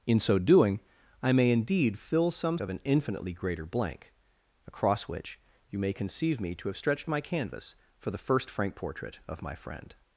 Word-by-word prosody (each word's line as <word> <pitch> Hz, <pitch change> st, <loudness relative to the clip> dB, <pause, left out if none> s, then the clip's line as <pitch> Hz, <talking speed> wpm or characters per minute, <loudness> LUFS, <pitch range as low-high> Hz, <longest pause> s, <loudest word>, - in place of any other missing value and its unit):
In 115 Hz, -2 st, +5 dB
so 100 Hz, -2 st, +4 dB
doing 100 Hz, +2 st, +7 dB, 0.4 s
I 130 Hz, -, +4 dB
may 125 Hz, -1 st, +6 dB
indeed 115 Hz, -, +2 dB
fill 165 Hz, +2 st, +2 dB
some 165 Hz, 0 st, -1 dB
of 95 Hz, -, -4 dB
an 95 Hz, -, -6 dB
infinitely 130 Hz, -10 st, 0 dB
greater 85 Hz, -3 st, -5 dB
blank, 80 Hz, -, -5 dB, 0.5 s
across -, -, 0 dB
which -, -, -9 dB, 0.3 s
you 100 Hz, -, -5 dB
may 100 Hz, 0 st, 0 dB
conceive 150 Hz, +10 st, -1 dB
me 90 Hz, -4 st, -4 dB
to 100 Hz, -, -6 dB
have 95 Hz, -, -7 dB
stretched 145 Hz, +1 st, -1 dB
my 150 Hz, -2 st, 0 dB
canvas 150 Hz, -2 st, -6 dB, 0.2 s
for -, -, -6 dB
the -, -, -7 dB
first 130 Hz, -1 st, +1 dB
frank 100 Hz, -3 st, -3 dB
portrait -, -, -9 dB
of -, -, -9 dB
my -, -, -8 dB
friend. -, -, -14 dB
115 Hz, 190 wpm, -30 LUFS, 95-145 Hz, 0.5 s, doing